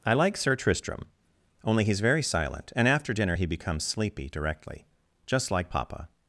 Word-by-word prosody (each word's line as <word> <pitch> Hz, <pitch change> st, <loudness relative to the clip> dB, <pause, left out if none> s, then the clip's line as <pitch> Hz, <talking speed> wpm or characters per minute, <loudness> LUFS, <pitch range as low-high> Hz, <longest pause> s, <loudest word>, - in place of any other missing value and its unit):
I -, -, +4 dB
like 190 Hz, +8 st, +4 dB
Sir 135 Hz, -7 st, +2 dB
Tristram, -, -, -1 dB, 0.6 s
only 110 Hz, 0 st, +3 dB
he's 105 Hz, -2 st, +1 dB
very 130 Hz, +8 st, +4 dB
silent, 80 Hz, -, -2 dB
and 115 Hz, -, +4 dB
after 145 Hz, -1 st, +3 dB
dinner 105 Hz, -6 st, +1 dB
he 90 Hz, +1 st, -1 dB
becomes 80 Hz, -1 st, -4 dB
sleepy 80 Hz, -4 st, -3 dB
directly, 75 Hz, +1 st, -7 dB, 0.4 s
just 130 Hz, +4 st, 0 dB
like 90 Hz, -2 st, -2 dB
papa. -, -, -6 dB
105 Hz, 170 wpm, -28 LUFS, 85-130 Hz, 0.6 s, I